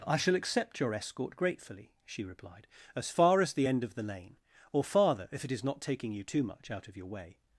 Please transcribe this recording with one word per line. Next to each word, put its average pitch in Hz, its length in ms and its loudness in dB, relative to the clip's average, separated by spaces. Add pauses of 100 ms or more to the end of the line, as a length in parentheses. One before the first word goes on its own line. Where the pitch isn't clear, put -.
"I 156 120 2
shall 185 160 4
accept - 460 0
your 117 160 0
escort - 400 -6
gratefully," - 580 -6 (120)
she - 180 -8
replied, 92 420 -12 (300)
"as - 160 -6
far 180 280 6
as 185 140 2
the 135 140 4
end 127 180 2
of 113 120 -8
the 113 60 -4
lane, 98 360 -10 (340)
or 143 100 4
farther 165 480 4
if 135 140 -8
it 131 80 -4
is 120 100 -2
not 139 200 -4
taking 127 320 -4
you 101 100 -8
too 151 180 0
much 98 280 -6
out 101 180 -8
of 98 80 -18
your 92 120 -12
way." 92 280 -12 (220)